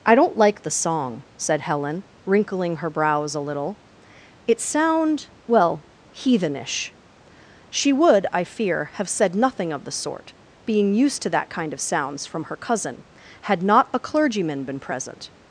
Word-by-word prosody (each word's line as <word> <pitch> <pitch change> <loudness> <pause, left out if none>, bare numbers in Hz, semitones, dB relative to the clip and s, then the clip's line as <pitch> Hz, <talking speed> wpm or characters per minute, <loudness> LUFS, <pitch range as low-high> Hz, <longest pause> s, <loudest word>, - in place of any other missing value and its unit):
"I 220 +2 +9
don't 310 +3 +4
like 210 -1 +5
the 155 - -7
song," 150 -7 -1
said 155 -3 0
Helen, 150 +4 -3 0.2
wrinkling 190 -4 +1
her 165 +1 -4
brows 150 -1 0
a - - -2
little. 145 +6 -6 0.7
"It 460 - +3
sound 315 -1 +2 0.2
well, 200 -9 +4 0.3
heathenish." 180 - -1 0.8
She 280 -1 +3
would, 270 - +6
I 175 +1 +1
fear, 175 -5 -3
have 205 -4 -5
said 195 -4 +2
nothing 215 -7 +1
of 145 - -7
the - - -11
sort, - - -6 0.3
being 210 -3 +2
used 270 +5 +2
to 205 - -2
that - - 0
kind 165 -3 -6
of - - -8
sounds 145 -5 -2
from 160 +1 -8
her - - -9
cousin, 230 -5 -3 0.4
had 195 -3 0
not 220 +7 +6
a 255 - +1
clergyman 205 - 0
been 135 +1 -8
present. - - -8
185 Hz, 165 wpm, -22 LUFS, 155-230 Hz, 0.8 s, I